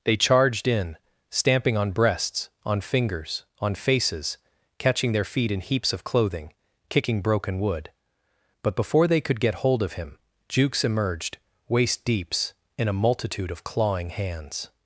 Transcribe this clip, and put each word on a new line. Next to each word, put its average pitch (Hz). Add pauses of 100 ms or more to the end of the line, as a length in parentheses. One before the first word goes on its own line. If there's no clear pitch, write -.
They 113
charged 127
in, 98 (320)
stamping 127
on 101
breasts, - (160)
on 104
fingers, 98 (140)
on 104
faces, 117 (420)
catching 131
their 107
feet 117
in 98
heaps -
of 95
clothing, 90 (360)
kicking 117
broken 101
wood; 92 (720)
but 104
before 156
they 160
could 123
get 110
hold 131
of 90
him 76 (320)
Jukes 135
emerged 104 (320)
waist 120
deeps - (260)
in 117
a 101
multitude 101
of 85
clawing 95
hands. 85 (140)